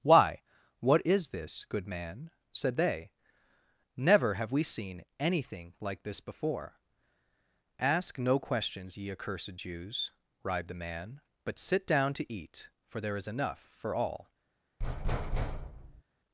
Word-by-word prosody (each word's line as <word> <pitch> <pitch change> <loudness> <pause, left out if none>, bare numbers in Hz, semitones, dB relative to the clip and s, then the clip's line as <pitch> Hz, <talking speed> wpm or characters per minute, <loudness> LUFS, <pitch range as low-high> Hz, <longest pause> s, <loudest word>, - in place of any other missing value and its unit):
Why, - - +9 0.4
what 140 +6 +5
is 180 -3 +4
this, - - +1
good 105 -3 -5
man?" 90 - -8 0.2
said - - +3
they;" - - 0 0.8
never 185 +11 +6
have 115 +1 -4
we 145 +3 +3
seen 95 - +3 0.2
anything 135 - -2
like 100 -2 -6
this 105 -1 0
before!"," - - -5 1.0
Ask 150 +7 +3
no 130 +1 +3
questions, 100 -8 -2
ye 100 -1 -7
accursed 95 -1 -5
Jews!" 90 +5 -4 0.3
writhed 90 -2 -2
the 90 - -8
man," 85 - -9 0.2
but - - -6
sit 190 +1 +5
down 140 -4 +3
to 140 -5 -6
eat, 90 -8 -10 0.2
for 115 - -8
there 105 -1 -3
is 100 - 0
enough - - -3
for - - -6
all." - - -3
110 Hz, 130 wpm, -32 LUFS, 90-140 Hz, 1.0 s, Why